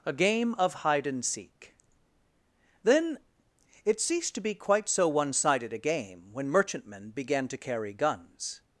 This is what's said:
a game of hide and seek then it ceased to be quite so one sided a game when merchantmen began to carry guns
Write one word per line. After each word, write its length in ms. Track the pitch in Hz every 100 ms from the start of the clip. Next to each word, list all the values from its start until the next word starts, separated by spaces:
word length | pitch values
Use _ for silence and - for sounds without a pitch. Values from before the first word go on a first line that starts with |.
a 100 | -
game 420 | 139 190 226 233
of 180 | 220 185
hide 320 | - 156 147
and 180 | 143 131
seek 520 | 113 110 90 _ - _ _ _ _ _ _ _ _ _ _ _
then 380 | - 294 330 285 _ _ _ _ _ -
it 160 | 208 208
ceased 320 | - 339 -
to 80 | -
be 140 | 214
quite 340 | 202 - 208 214
so 180 | - 170
one 240 | 147 143
sided 420 | 131 156 135 117
a 40 | 110
game 560 | 147 160 101 90 95
when 160 | 113 139
merchantmen 640 | 175 190 147 104 101 107
began 360 | 135 135 139 131
to 80 | 135
carry 360 | - 117 104
guns 680 | 101 147 104 85 _ - - _ _